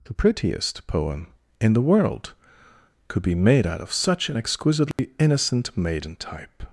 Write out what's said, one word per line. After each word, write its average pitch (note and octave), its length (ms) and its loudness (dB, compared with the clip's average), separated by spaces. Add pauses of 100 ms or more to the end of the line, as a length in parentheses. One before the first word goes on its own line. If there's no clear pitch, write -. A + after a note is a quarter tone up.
The - 100 -12
prettiest - 720 0
poem D2+ 400 -4 (320)
in A2 140 4
the A#2+ 140 2
world - 460 2 (720)
could - 140 -2
be F2+ 140 0
made G2+ 320 4
out E2 140 -6
of - 120 -10
such - 360 -2
an C#3+ 80 -6
exquisitely D3 760 -2 (100)
innocent C#3 560 0
maiden D#2+ 400 -4
type! - 580 -14